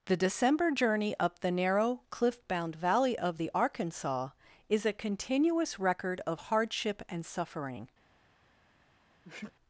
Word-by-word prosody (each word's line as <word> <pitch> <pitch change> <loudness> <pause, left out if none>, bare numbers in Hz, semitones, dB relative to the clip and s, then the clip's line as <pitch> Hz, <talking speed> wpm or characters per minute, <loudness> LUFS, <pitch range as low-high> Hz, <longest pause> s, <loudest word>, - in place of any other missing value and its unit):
The 185 -1 +2
December 255 - +3
journey 215 -6 +2
up 175 0 0
the 180 - +1
narrow, 200 +8 +2
cliff 240 0 -1
bound 170 -3 -3
valley 230 +9 +3
of 175 -1 -2
the 165 -1 -4
Arkansas 155 - -1 0.4
is 215 +1 +2
a 215 - +3
continuous 270 - 0
record 185 0 0
of 165 -1 -3
hardship 220 0 -1
and 170 -3 -7
suffering. 155 -8 -7
195 Hz, 125 wpm, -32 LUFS, 175-240 Hz, 0.4 s, December